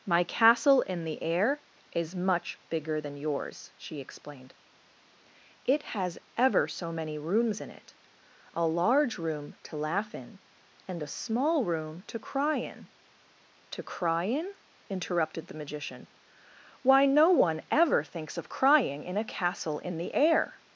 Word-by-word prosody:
"My 175 -3 +3
castle 235 - +6
in 180 -3 -4
the 160 -1 -5
air 200 - +1 0.3
is 170 +1 -3
much 180 -1 -1
bigger 155 -1 -2
than 145 -1 -7
yours," 145 0 -5
she 155 - -8
explained. 130 -1 -12 1.1
"It 290 +4 0
has 185 -5 -2 0.2
ever 260 +2 +4
so 170 -2 -5
many 155 -2 -4
rooms 210 +7 0
in - - -8
it, - - -17 0.6
a 170 0 +2
large 225 - +2
room 155 -3 -5
to 155 - -9
laugh 190 +9 -2
in - - -11 0.5
and 175 -4 -5
a 150 - -7
small 275 +5 +1
room 160 0 -4
to - - -5
cry 285 +6 -1
in" - - -7 0.8
"To - - -6
cry 170 -1 -1
in?" 300 - -2 0.4
interrupted 175 -4 -2
the - - -12
magician. 150 -1 -8 0.7
"Why, 270 +1 +7
no 300 +4 +6
one 165 - +4
ever 315 - +4
thinks 155 -1 -7
of - - -9
crying 260 - +4
in 180 +2 -5
a 215 +1 -1
castle 175 -4 -2
in 180 +1 -6
the 170 - -4
air!" 315 +3 +3
175 Hz, 150 wpm, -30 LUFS, 155-240 Hz, 1.1 s, Why